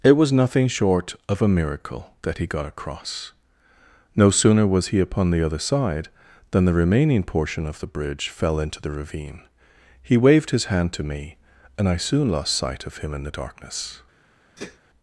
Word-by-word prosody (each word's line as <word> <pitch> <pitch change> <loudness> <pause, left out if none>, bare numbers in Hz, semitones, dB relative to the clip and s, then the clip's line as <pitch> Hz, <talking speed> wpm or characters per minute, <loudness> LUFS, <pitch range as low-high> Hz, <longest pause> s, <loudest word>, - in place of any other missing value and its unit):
It 135 - +10
was 150 -1 +4
nothing 130 0 +3
short 95 -7 0 0.2
of 100 +3 0
a - - +4
miracle 80 -7 -3
that - - -5
he - - -5
got - - -4
across; - - -10 0.8
no 100 -2 +7
sooner 110 +2 +6
was 95 -2 +1
he 105 - 0
upon 95 0 0
the 85 -1 +1
other 80 -1 -4
side 100 - -1 0.4
than 95 -2 +3
the 85 -1 +3
remaining 115 - +4
portion 80 -2 -4
of 75 - -10
the - - -11
bridge 75 -1 -5
fell 80 -1 -2
into 75 0 -6
the 80 - -7
ravine. 75 0 -11 0.6
He 120 - +3
waved 145 +5 +6
his 125 -4 0
hand 85 -1 0
to - - -6
me, 75 +2 -10 0.4
and 100 - +1
I 90 -2 +1
soon 140 +8 0
lost 75 -6 0
sight - - -4
of - - -12
him 75 - -9
in 70 - -8
the 75 +1 -10
darkness. - - -9
90 Hz, 185 wpm, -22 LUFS, 75-115 Hz, 0.8 s, It